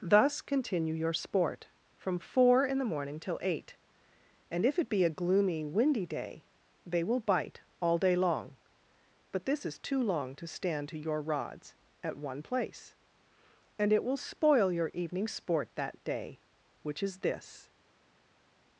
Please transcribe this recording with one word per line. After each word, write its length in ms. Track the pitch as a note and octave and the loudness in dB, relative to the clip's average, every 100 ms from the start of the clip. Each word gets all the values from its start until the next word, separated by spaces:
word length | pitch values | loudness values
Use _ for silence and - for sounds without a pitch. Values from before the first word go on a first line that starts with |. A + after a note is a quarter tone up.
Thus 380 | E3+ G#3 C4+ - | 6 6 6 0
continue 540 | - C#4 - F3 D#3+ | -2 -2 0 -2 0
your 180 | D#3+ D#3+ | 0 -2
sport 540 | E3 - F#3+ D#3 B2 - _ _ | -2 0 2 2 -2 -14 _ _
from 220 | _ - F3+ | _ -4 -4
four 480 | - C4 B3 B3 | -2 4 6 4
in 140 | C#4 C4+ | 2 -2
the 120 | B3 | -2
morning 280 | D3+ C#3 D3+ | -2 -4 -6
till 180 | - F3 | -6 -4
eight, 360 | G3 D#3+ - - _ _ _ _ _ _ _ | -2 -2 -6 -20 _ _ _ _ _ _ _
and 160 | F3 | 0
if 140 | A3 E4 | 0 0
it 100 | C4+ | 0
be 140 | G3+ | 2
a 80 | E3+ | 2
gloomy 520 | D#3+ F3 F#3+ G3 D#3+ | 2 2 2 2 -2
windy 440 | D3+ E3+ C#4+ B3 F3 | -2 2 2 2 -2
day, 380 | C#3+ G#2+ - _ _ _ _ | -6 -6 -12 _ _ _ _
they 200 | F3 E3+ | -2 -2
will 160 | F3 B3 | 0 0
bite 420 | G#3+ F3 B2+ - _ _ | 2 0 0 -10 _ _
all 200 | E3+ E3+ | 0 4
day 160 | F#3 | 4
long: 400 | F3+ F#3 C3+ G#2 C#3 _ _ _ _ _ _ _ | 4 2 0 -4 -14 _ _ _ _ _ _ _
but 140 | F#3 | -4
this 180 | C4 C#4+ | -2 -2
is 140 | E3 - | -4 -6
too 240 | - C4+ | -4 0
long 320 | A3+ E3 C3 C#3 | 0 0 -2 -8
to 100 | E3 | -12
stand 420 | - F#3 D3+ D3 | -4 -2 -2 -4
to 80 | D#3 | -6
your 240 | D3+ D#3 | -2 -2
rods, 540 | D3+ D3 A#2+ - - _ _ _ | 0 -2 -2 -10 -18 _ _ _
at 160 | E3+ - | -6 -4
one 240 | D3 C3 | -6 -6
place; 540 | - B3+ G#3 - - _ _ _ _ _ _ _ _ - | -4 -2 -2 -8 -20 _ _ _ _ _ _ _ _ -2
and 160 | G#3 | 4
it 100 | G#3+ | 4
will 140 | B3 C4+ | 2 -4
spoil 540 | - - D4+ C#4 F#3+ | -6 2 6 6 4
your 180 | E3+ D#3+ | 2 -2
evening 320 | - E3+ F3+ G#3+ | -2 -4 -2 -4
sport 420 | - - E3 A#2+ | -6 -2 0 0
that 280 | - C#3 - | -6 -6 -6
day, 360 | - B2 F#2 C#3 _ _ _ _ | -4 -4 -6 -12 _ _ _ _
which 220 | D3+ D3 | -8 -4
is 160 | G3 F#3+ | -4 -2
this. 500 | E3+ - - - - _ _ _ _ _ _ _ _ _ _ | -2 -2 -10 -20 -20 _ _ _ _ _ _ _ _ _ _